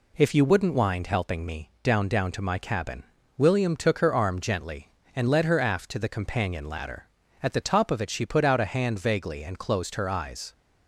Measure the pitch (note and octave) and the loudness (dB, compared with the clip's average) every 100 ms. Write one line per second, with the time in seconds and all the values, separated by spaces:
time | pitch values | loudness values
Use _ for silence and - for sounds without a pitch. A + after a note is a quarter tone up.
0 | _ - D3+ C#3+ C3+ G3+ F#3+ C3+ G2+ F2+ | _ 2 4 6 6 4 4 2 2 0
1 | F2 G2 F2 E2+ E2+ D#2 D2+ _ C3 G#2+ | 0 -2 0 -4 -4 -8 -12 _ 2 2
2 | G2 G#2+ F#2 F#2 F#2+ F#2 - G2 E2 B1+ | 4 0 0 -2 -4 -4 -4 -4 -4 -10
3 | - _ _ - D3 G3+ F3+ D#3+ E3 - | -16 _ _ 2 4 4 0 2 0 2
4 | E3 B2+ G2+ F2+ G#2 F#2 D2+ D2 - _ | 2 4 0 0 -2 -4 -4 -12 -12 _
5 | _ - A#2+ D3+ E3 E3 B2 F#2 - A2+ | _ -2 2 2 2 2 0 -2 -6 -6
6 | G#2+ - G2+ B2 G2 E2+ D2 D#2 C2+ A#1+ | -4 -4 -4 -2 -2 -4 -8 -8 -10 -12
7 | - _ _ _ C3+ - - G3 A3+ B2 | -18 _ _ _ -4 -4 0 0 2 -2
8 | G#2 - A#2 D#3 C#3+ B2+ G2+ C3 B2 G#2+ | -4 -4 0 2 4 2 0 -2 -2 -2
9 | A2+ G#2 E2+ D2 D2+ F#2+ - G#2+ G#2 - | 0 -2 -4 -8 -10 -10 -2 -2 -2 -4
10 | F#2 F#2 C#2+ - - _ _ _ | -4 -4 -6 -12 -14 _ _ _